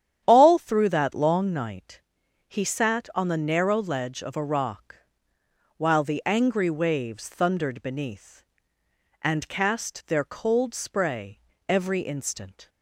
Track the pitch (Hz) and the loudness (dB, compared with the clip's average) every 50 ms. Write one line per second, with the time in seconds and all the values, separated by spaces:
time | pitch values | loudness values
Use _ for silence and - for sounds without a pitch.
0 | _ _ _ _ _ - 233 254 277 320 349 330 - - 226 214 214 196 165 156 | _ _ _ _ _ 8 10 10 10 10 8 4 0 -2 0 0 2 2 2 0
1 | 147 131 - 113 147 156 170 185 196 196 175 147 120 110 101 90 _ - - - | 0 0 0 0 2 2 2 2 0 -2 -4 -4 -6 -6 -8 -12 _ -20 -20 -20
2 | _ _ _ _ _ _ _ _ _ _ - 214 190 - - - 233 220 226 233 | _ _ _ _ _ _ _ _ _ _ -6 -4 -4 -4 -2 0 0 0 0 -4
3 | - - - 185 185 180 170 160 151 151 160 170 185 196 208 220 208 180 147 131 | -6 -6 -4 -4 -2 -2 -2 -2 -2 0 0 0 2 0 0 -2 -2 -4 -4 -4
4 | 123 127 131 - - 131 131 156 147 143 151 143 135 117 101 - _ _ - _ | -6 -8 -10 -10 -12 -8 -6 -6 -4 -2 -2 -2 -2 -4 -6 -10 _ _ -20 _
5 | _ _ _ _ _ _ _ _ _ _ _ _ _ _ _ _ 156 160 160 156 | _ _ _ _ _ _ _ _ _ _ _ _ _ _ _ _ 0 2 2 2
6 | 147 147 151 147 - - 202 226 247 254 - 220 185 175 156 147 170 165 160 139 | 2 0 -4 -4 -2 -2 0 2 0 0 0 0 -2 -2 0 0 0 0 0 -2
7 | 123 113 110 - - - - - 180 175 185 175 156 139 120 117 - 131 127 143 | -4 -6 -10 -12 -16 -18 -4 -2 0 0 0 0 -2 -4 -6 -6 -8 -8 -6 -6
8 | 147 127 104 92 - - - - _ _ _ _ _ _ _ _ _ _ _ _ | -8 -8 -10 -14 -18 -20 -20 -20 _ _ _ _ _ _ _ _ _ _ _ _
9 | _ _ _ _ - 156 160 156 - _ - - 196 202 220 233 - - _ - | _ _ _ _ -2 -2 -2 -2 -4 _ -4 -2 0 0 0 -2 -6 -10 _ -14
10 | - - 165 151 143 _ - - - 220 226 240 254 247 - - - - - 202 | -6 -2 -2 -2 -2 _ -10 -4 0 2 2 2 0 -2 -6 -12 -12 -6 -2 -2
11 | 185 156 127 113 101 98 107 _ _ _ _ _ _ - 180 196 180 185 190 185 | -2 0 -2 -6 -10 -12 -16 _ _ _ _ _ _ 0 0 0 0 0 -4 -2
12 | - - 147 139 - - - - 101 95 - - - _ _ _ | -2 -4 -6 -6 -6 -8 -8 -8 -12 -16 -18 -20 -20 _ _ _